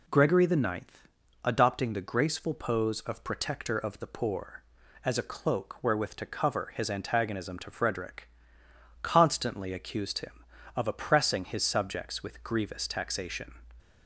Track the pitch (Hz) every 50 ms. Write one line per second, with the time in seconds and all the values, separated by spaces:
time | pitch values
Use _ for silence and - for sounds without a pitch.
0 | _ - - 143 143 151 175 180 180 160 180 151 120 95 87 92 - - - -
1 | - - _ _ _ _ _ _ - 123 117 107 123 127 - - 135 117 107 101
2 | 92 - - 117 143 160 156 - - 165 143 - - - 117 113 110 110 110 -
3 | - - 110 - - - - - - - 139 - - - 113 110 - 104 - -
4 | - - - - 120 110 95 87 - - - - _ _ - - - - - -
5 | - 131 117 123 - - - - - 160 127 95 - - - - - 120 110 107
6 | 107 - - - 104 - - - - 143 - 101 87 - - - 110 104 101 98
7 | 92 - - 117 117 110 101 95 87 95 90 87 - - - - 117 113 95 92
8 | 90 - - - - - - - - - - - - - - - - - - -
9 | - - - 135 135 127 - - - 120 - 101 98 95 92 90 - - - 110
10 | 101 - - - - - - - - - - - - - - 127 117 110 - -
11 | - - 151 147 139 - - 98 90 - - 104 - - - 110 101 95 - 90
12 | - - - - - 101 - - - - 113 113 104 - - - - - - -
13 | - - - - 92 85 - - - - - - - - - - - - - -
14 | -